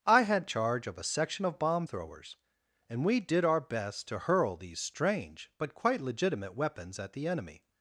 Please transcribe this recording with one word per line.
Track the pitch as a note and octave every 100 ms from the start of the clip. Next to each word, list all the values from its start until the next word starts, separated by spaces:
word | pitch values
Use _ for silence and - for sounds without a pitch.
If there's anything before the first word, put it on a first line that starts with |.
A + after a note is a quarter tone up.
I | - A#3+
had | G#3 G3+ -
charge | A2+ A2+ A#2+ A2+
of | F2
a |
section | - - D#3+ -
of | F#3 D#3+
bomb | D#3 E3+
throwers, | E3+ G2 D#2+ D2+ - - _ _ _ _ _
and | A#2
we | E3 B3
did | F#3 E3+
our | E3+ D#3+
best | C3+ A2+ G2+ - -
to | G#2
hurl | - F#3 A#2+
these | F2 F2+ E2
strange | - - E3 G3+ E2+ D#2 - _
but | D3+
quite | - A#3 C4
legitimate | C3 A#2 F#3 B2 G2
weapons | G2+ D3+ - F2 F#2
at | G2
the | C3+ D#3
enemy. | F3 F2 - _ _